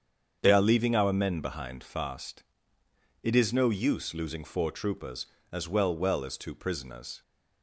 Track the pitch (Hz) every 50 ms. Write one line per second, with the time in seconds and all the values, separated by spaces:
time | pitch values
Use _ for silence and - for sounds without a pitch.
0 | _ _ _ _ _ _ _ _ - 98 101 101 101 107 117 117 110 120 117 110
1 | 101 101 95 98 101 98 90 80 71 69 - 80 67 62 64 64 - - - 82
2 | 76 69 65 - - - - - _ _ _ _ _ _ _ _ _ _ _ _
3 | _ _ _ _ - 113 113 123 117 101 117 127 131 120 107 92 110 143 127 85
4 | - - - 80 82 78 80 80 78 - - 90 85 78 - - - 104 98 -
5 | 76 67 62 - - _ _ _ _ _ - 90 78 80 90 104 101 92 85 80
6 | 90 95 90 73 67 67 - - - 80 73 - - 92 87 76 65 62 60 58
7 | 62 - - - _ _ _ _ _ _ _ _